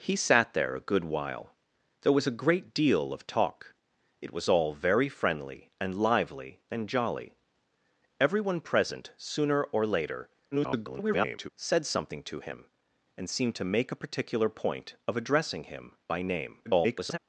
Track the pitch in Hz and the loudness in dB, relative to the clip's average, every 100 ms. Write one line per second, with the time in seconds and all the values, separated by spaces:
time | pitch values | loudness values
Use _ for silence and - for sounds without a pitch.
0 | - 196 - 123 113 - 65 65 - 101 | 0 -2 6 6 6 0 -2 -4 0 0
1 | 85 76 71 60 - _ _ _ _ _ | 2 -2 -2 -6 -12 _ _ _ _ _
2 | - 139 135 113 135 180 - - 151 90 | 4 4 2 0 0 0 -2 0 4 4
3 | 69 67 - 117 98 - - _ _ _ | 0 -6 -4 0 0 0 -20 _ _ _
4 | _ _ - 85 95 90 78 76 90 104 | _ _ -8 -4 2 4 2 -2 0 2
5 | 135 - 98 78 69 67 - _ 95 92 | 0 0 0 0 -6 -14 -20 _ -6 0
6 | 110 117 78 69 67 - _ 113 104 127 | 2 2 0 -6 -14 -16 _ -8 -2 -2
7 | 117 69 57 _ _ _ _ _ _ _ | -2 -4 -8 _ _ _ _ _ _ _
8 | _ _ 139 208 196 175 - 113 90 65 | _ _ 2 2 -2 -4 2 2 2 -2
9 | - - - - 147 147 143 110 110 92 | -12 -16 -8 -2 0 0 0 0 2 0
10 | 73 64 - _ _ 139 143 123 107 131 | -2 -8 -12 _ _ -2 0 -2 -4 -4
11 | 214 196 208 110 - - - 170 147 - | -2 0 -2 -4 -12 -10 0 0 2 -4
12 | 80 76 - 76 - 62 - _ _ _ | -4 -10 -8 -10 -10 -12 -16 _ _ _
13 | _ - 90 - 123 - 95 104 131 143 | _ -10 -6 0 -2 0 0 0 0 -6
14 | - - - 117 110 - 98 67 - - | -6 -6 -4 0 0 0 -4 -4 -10 -8
15 | - 113 113 147 160 85 69 69 62 _ | -4 -4 2 0 0 -8 -8 -12 -14 _
16 | - 85 92 90 62 57 - 92 85 120 | -4 -2 0 -2 -4 -12 2 4 4 0
17 | 92 165 | -6 -6